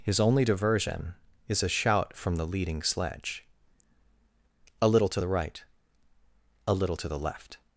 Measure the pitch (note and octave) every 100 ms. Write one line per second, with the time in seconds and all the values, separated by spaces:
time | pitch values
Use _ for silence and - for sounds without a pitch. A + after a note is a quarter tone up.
0 | - G2 A2 C3+ B2 G2+ G#2+ G#2+ - E2
1 | E2+ - - - - G#2 F#2 - A#2 G#2
2 | - - - E2+ E2 F#2+ F2 D#2+ - -
3 | E2+ - - - _ _ _ _ _ _
4 | _ _ _ _ _ _ - _ A2 A2
5 | G2+ - F2+ F#2 D#2 - - _ _ _
6 | _ _ _ _ _ _ - F#2+ F2+ E2+
7 | D#2+ D2+ D2+ - - - _